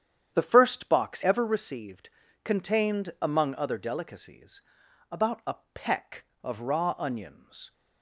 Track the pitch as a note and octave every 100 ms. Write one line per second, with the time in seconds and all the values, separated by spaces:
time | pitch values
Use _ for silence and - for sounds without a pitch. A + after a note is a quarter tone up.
0 | _ _ _ - - A#3+ B3 - - D3
1 | A2 - F3 G3+ A3+ G#3+ - B2+ G#2 F#2
2 | - _ _ _ - G3+ F#3 A3 G#3+ G#3
3 | F#3 - D#3 D#3 D3 C3+ D3 A2 A2+ C#3
4 | E3+ G2+ - - - - _ _ _ _
5 | _ E3 A3 A#3 - - _ - - -
6 | _ - _ _ - G#2+ A#2+ D#3 F3 -
7 | D3+ A#2 E2+ - C2 - - _ _ _